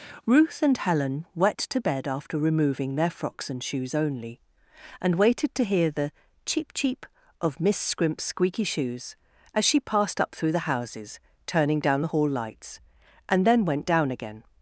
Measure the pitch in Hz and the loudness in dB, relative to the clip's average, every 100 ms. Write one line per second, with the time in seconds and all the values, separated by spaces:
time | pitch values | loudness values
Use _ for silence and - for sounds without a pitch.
0 | - - - 269 320 - 294 254 185 160 | -18 -8 4 4 4 2 2 2 2 0
1 | 139 139 170 160 196 - - 262 180 135 | 0 -4 -6 0 0 0 -4 -2 -2 -2
2 | 139 135 - 156 156 156 147 135 135 135 | -4 -6 -4 0 2 2 2 0 -4 0
3 | 170 - 147 - - 127 - 135 127 151 | -2 -2 -8 -8 -8 -8 -6 -6 -2 -2
4 | 151 131 117 120 _ _ _ - - - | -2 -4 -8 -14 _ _ _ -20 -20 -4
5 | 180 170 214 240 285 - 208 196 165 151 | 0 4 4 4 -2 -2 0 2 2 0
6 | 147 _ _ _ - 311 - - 262 254 | -4 _ _ _ -4 -4 -4 -4 -4 -4
7 | - _ _ _ 165 139 175 208 - - | -12 _ _ _ -4 0 0 0 -4 -2
8 | 160 156 - - 185 180 202 - 127 123 | -2 -2 -8 -2 -2 0 -4 -2 -4 -6
9 | - - _ _ _ 214 214 294 - 208 | -12 -18 _ _ _ -2 2 0 2 0
10 | 208 - - - 160 165 160 127 120 110 | 0 0 -2 0 -2 0 -2 -4 -4 -10
11 | 107 - _ _ - 170 147 151 147 139 | -14 -18 _ _ -2 0 2 2 2 0
12 | 151 156 151 135 110 - - - - _ | 0 0 0 0 -6 -10 -20 -20 -20 _
13 | _ _ - 185 190 240 175 143 147 165 | _ _ 0 2 4 4 4 0 2 2
14 | 143 127 110 110 _ _ | 2 -2 -10 -14 _ _